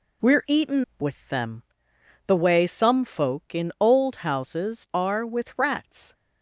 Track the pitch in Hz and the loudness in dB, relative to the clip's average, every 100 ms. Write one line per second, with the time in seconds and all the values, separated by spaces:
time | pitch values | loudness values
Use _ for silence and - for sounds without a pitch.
0 | _ _ 226 285 - 294 302 277 247 _ | _ _ 2 2 2 0 0 -2 -4 _
1 | 147 - _ 131 117 113 _ _ _ _ | -6 -6 _ -4 -4 -8 _ _ _ _
2 | _ _ - 185 175 170 175 - 226 254 | _ _ -2 2 4 4 2 2 2 2
3 | 247 - 139 139 _ 170 170 - 220 262 | -2 -2 -2 -2 _ -6 -6 0 4 4
4 | 262 - 170 135 131 165 202 226 - 180 | 2 -4 -4 -4 -4 -6 -6 -8 -6 -2
5 | 185 208 233 233 - - 285 247 _ - | -2 -4 -4 -6 -6 -4 -2 -4 _ -16
6 | - _ _ _ | -16 _ _ _